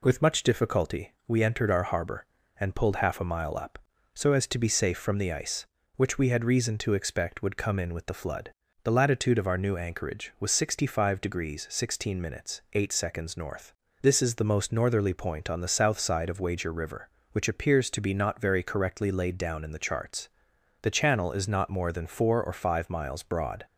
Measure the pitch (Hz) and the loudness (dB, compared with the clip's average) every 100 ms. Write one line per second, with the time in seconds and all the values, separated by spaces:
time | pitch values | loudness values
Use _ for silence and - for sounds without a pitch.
0 | 135 - 156 - - 113 110 101 82 73 | 2 4 2 4 2 2 2 2 0 -4
1 | - _ - 113 110 113 110 90 95 85 | -8 _ 0 2 2 2 2 2 2 -2
2 | 85 - - _ _ - 98 - 110 98 | -2 -8 -10 _ _ -4 -4 2 0 2
3 | 95 - 90 82 78 - - - _ _ | 0 0 -4 -2 -4 -6 -8 -14 _ _
4 | _ - 147 139 - 123 113 - 98 87 | _ 0 4 4 2 0 0 2 0 0
5 | - 101 95 76 - - - _ _ - | -2 0 -2 -4 -6 -8 -10 _ _ -2
6 | 131 - 135 120 117 127 117 107 - 98 | 0 2 2 2 4 2 2 -2 0 0
7 | - - 87 - 98 - 110 98 87 85 | 0 -2 -4 -2 -4 -2 -2 -2 -2 -4
8 | - 92 90 71 - _ _ _ - 117 | -8 -6 -6 -6 -10 _ _ _ 2 4
9 | 143 131 - 113 95 92 98 92 87 85 | 4 4 4 2 2 0 0 -2 -4 -6
10 | 69 101 - _ 101 - 156 - 143 - | -8 -8 -12 _ -2 0 0 -2 -2 2
11 | 101 95 98 - 78 73 - - 120 - | 0 0 -2 -4 -6 -8 -8 -6 -4 -4
12 | 110 92 82 64 - - _ 107 101 - | -4 -4 -4 -8 -10 -12 _ -2 0 -2
13 | 85 82 80 - 76 - - _ _ _ | -2 -6 -8 -8 -8 -10 -16 _ _ _
14 | 135 135 123 117 107 104 - 113 120 113 | 4 6 2 2 2 2 2 2 4 4
15 | 101 87 92 78 - 82 87 - 107 107 | 2 -2 -4 -4 -4 -4 -2 2 2 2
16 | - 82 85 90 90 87 82 82 80 - | 0 0 0 -2 -2 -2 -4 -4 -6 -8
17 | - _ _ 107 - - 151 139 123 - | -16 _ _ -2 -2 0 4 4 4 -2
18 | 101 98 104 - 101 95 - 104 92 - | -2 0 0 0 2 2 0 0 0 0
19 | 104 95 90 90 87 80 78 78 - 73 | 0 0 -2 -2 -4 -4 -8 -6 -4 -4
20 | - - - _ _ _ _ _ 110 - | -6 -10 -10 _ _ _ _ _ -2 2
21 | 151 120 87 98 95 98 - 95 87 85 | 2 2 0 -2 0 0 0 0 -2 -2
22 | 85 - 113 117 - - 92 82 80 82 | -8 0 2 4 0 -2 0 0 -2 -6
23 | 71 71 - 85 67 - - | -6 -8 -4 -2 -2 -6 -12